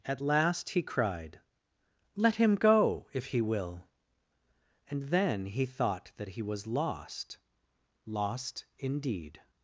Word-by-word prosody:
At 135 Hz, 0 st, -4 dB
last 155 Hz, +4 st, +3 dB
he 180 Hz, -, +2 dB
cried, 95 Hz, -, -3 dB, 0.7 s
Let 225 Hz, +2 st, +4 dB
him 225 Hz, -2 st, +6 dB
go 215 Hz, +1 st, +5 dB
if 130 Hz, -2 st, -4 dB
he 125 Hz, -3 st, +1 dB
will"; 95 Hz, -6 st, -2 dB, 1.1 s
and 140 Hz, -1 st, -4 dB
then 175 Hz, -, +2 dB
he 125 Hz, +7 st, -1 dB
thought 125 Hz, -7 st, -3 dB
that 100 Hz, 0 st, -9 dB
he -, -, -2 dB
was 105 Hz, -1 st, -5 dB
lost 140 Hz, +9 st, -4 dB, 0.7 s
lost 110 Hz, +4 st, -4 dB
indeed. 130 Hz, -, -4 dB
130 Hz, 125 wpm, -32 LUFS, 105-155 Hz, 1.1 s, him